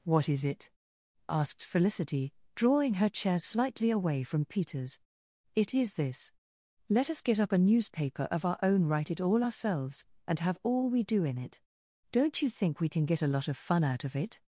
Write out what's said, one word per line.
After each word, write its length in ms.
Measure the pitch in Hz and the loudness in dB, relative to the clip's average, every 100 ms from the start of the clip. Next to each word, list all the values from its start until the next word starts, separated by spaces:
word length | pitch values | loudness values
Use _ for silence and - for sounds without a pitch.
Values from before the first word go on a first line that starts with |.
"What 240 | 170 160 151 | 2 0 2
is 160 | 143 | -2
it?" 260 | 139 143 - _ _ _ _ _ - | -2 -6 -14 _ _ _ _ _ -4
asked 360 | 160 147 - | -2 -2 -4
Felicity, 680 | - 175 185 - 156 139 135 - - | -4 0 2 0 -4 -4 -4 -10 -18
drawing 400 | - 240 285 285 | 0 2 2 2
her 140 | 185 208 | 0 0
chair 300 | - 196 175 | 0 0 0
slightly 520 | - 214 262 - 226 | 0 0 -2 0 0
away 320 | 220 175 139 | 0 0 -2
from 220 | 131 156 | -2 -2
Peter's. 540 | 147 202 170 139 131 - _ _ _ _ _ | -2 -2 -4 -4 -6 -10 _ _ _ _ _
"It 180 | - 208 | -2 0
is 200 | 262 233 | 0 -2
this. 380 | - 139 131 - _ _ _ _ _ _ | -2 -4 -4 -10 _ _ _ _ _ _
Let 200 | 208 269 | 0 2
us 120 | 311 | -2
get 180 | - 214 | 0 2
up 120 | 208 | 2
a 60 | 185 | 4
newspaper 680 | 190 233 214 - 143 - | 6 4 2 -4 -4 -2
of 200 | 139 165 | -4 -2
our 140 | 175 175 | -2 0
own 240 | 190 196 | 2 2
write 260 | 156 151 151 | 2 0 -2
it 100 | 170 | -2
all 220 | 180 220 | 0 2
ourselves, 640 | 240 - 220 160 131 - - - - | 0 -2 -2 -2 -4 -8 -16 -16 -6
and 120 | 165 | -2
have 200 | 170 180 | -2 -2
all 260 | 233 254 254 | -2 0 0
we 140 | 247 | 0
do 200 | 214 214 | 0 0
in 140 | 156 127 | 0 -2
it. 240 | 127 - _ _ _ _ _ | -8 -14 _ _ _ _ _
Don't 300 | 233 302 - | 0 2 0
you 80 | 277 | -4
think 300 | - 180 147 | 0 -2 0
we 80 | 160 | -2
can 180 | 160 151 | 0 0
get 160 | 165 | 2
a 60 | 147 | 2
lot 200 | 139 143 | 0 -2
of 100 | 139 | -6
fun 260 | - 175 | 0 2
out 200 | 147 123 | 2 0
of 120 | 139 135 | -4 -4
it?" 240 | 208 - _ | -6 -10 _